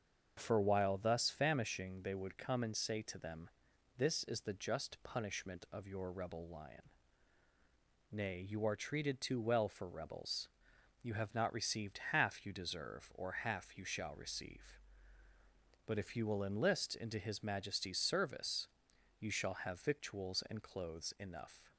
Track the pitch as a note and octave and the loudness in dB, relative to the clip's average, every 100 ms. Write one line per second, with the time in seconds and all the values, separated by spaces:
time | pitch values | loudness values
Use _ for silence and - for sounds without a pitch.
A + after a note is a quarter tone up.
0 | _ _ _ - - A2+ G2 G2+ G2 G2 | _ _ _ -12 4 6 8 8 6 4
1 | A2 B2 - - D3 D3 A2 - F#2 F#2+ | 4 4 2 4 4 4 2 -2 -4 -2
2 | F#2+ F#2+ F#2+ - - B2 A2+ G#2+ - A2 | -2 0 -2 -4 0 2 2 0 0 0
3 | G#2+ F#2 E2 D#2+ F2 _ _ _ _ - | -2 -6 -6 -8 -10 _ _ _ _ 2
4 | C#3 - - A2+ - G2 - B2+ - - | 4 4 -2 -4 -2 -4 0 0 0 -10
5 | - B2+ G#2 - G2 F2+ - G2+ G2 F#2+ | -4 -2 0 -2 -4 -8 -6 -8 -4 -4
6 | F#2 F#2 F2 E2+ E2+ E2 D2 A#1 - - | -2 -2 -4 -6 -6 -8 -10 -14 -18 -20
7 | _ _ _ _ _ _ - _ _ _ | _ _ _ _ _ _ -20 _ _ _
8 | _ G#2 G2+ F2+ G2 G#2+ G#2+ G#2 - D3 | _ -2 0 -2 -4 2 2 2 0 0
9 | C#3+ C3 - B2+ A2 A#2+ G#2 - F#2 E2+ | 0 -2 0 2 6 6 4 0 -6 -6
10 | D#2 - - - - _ - - - _ | -8 -8 -4 -4 -6 _ -20 -20 -20 _
11 | B2 G#2+ G#2+ A2+ A2+ A2+ - A2+ G2+ - | -4 -2 0 2 2 2 0 0 -2 -4
12 | - D#3+ A#2+ - G#2 F#2+ F2 F2 B1+ A1 | 2 4 4 2 -8 -4 -4 -4 -6 -8
13 | - - F#2 - A#2 G2 - - F#2 - | -12 -6 -4 -2 0 -2 -4 -10 -4 -4
14 | E2 D2 - - - - - - - - | -4 -6 -6 -6 -8 -12 -16 -18 -20 -20
15 | - - - - - - _ - - G#2 | -20 -20 -20 -20 -20 -20 _ -16 0 0
16 | - A#2+ G#2+ G#2 G2 G#2 E3+ F3+ - - | 2 0 2 2 2 4 4 4 0 -4
17 | A2 G#2+ G#2 G2 G#2+ G2+ G2+ - G2 F2+ | -4 -2 -2 -2 -2 -2 -2 -4 -2 0
18 | - F3 D#3 - - - - _ _ _ | 2 2 0 -2 -2 -2 -4 _ _ _
19 | _ _ A2 - G2 F#2 - F2+ - C#3+ | _ _ -2 0 0 0 -4 0 0 0
20 | - G2+ F#2 F#2 - A2 - F#2+ E2+ D#2+ | -4 -4 -2 -2 -2 -6 -6 -6 -4 -4
21 | - - G2 D#2+ - - - | -6 -6 -8 -8 -10 -16 -20